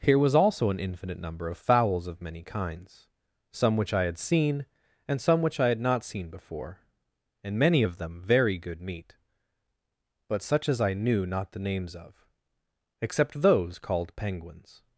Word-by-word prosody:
Here 140 -1 +6
was 140 -1 +4
also 155 - +5
an 95 - -5
infinite 90 -1 -7
number 85 -1 -8
of 85 - -8
fowls 105 -8 +3
of 90 0 -11
many 85 0 -10
kinds, 90 0 -9 0.4
some 110 -3 +2
which 105 -2 -1
I 95 -2 +2
had 85 -1 -4
seen, 150 - +1 0.4
and 140 -3 -2
some 165 +5 +4
which 160 -1 -1
I 125 - +5
had 120 -2 +1
not 125 -1 +1
seen 90 -6 -8
before, - - -12 0.6
and 100 +2 -5
many 155 -3 +6
of 90 -6 0
them 85 0 -9
very 115 0 +4
good 85 -1 -10
meat, 90 -2 -11 1.1
but 105 -3 -2
such 150 +8 0
as 135 -4 +1
I 100 -4 +2
knew 105 0 0
not 95 +1 -5
the 110 - -11
names 95 -3 -5
of, 85 - -21 0.7
except 145 +5 -1
those 90 - +4
called 85 -2 -4
penguins. 90 -6 -9
100 Hz, 175 wpm, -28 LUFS, 90-125 Hz, 1.1 s, Here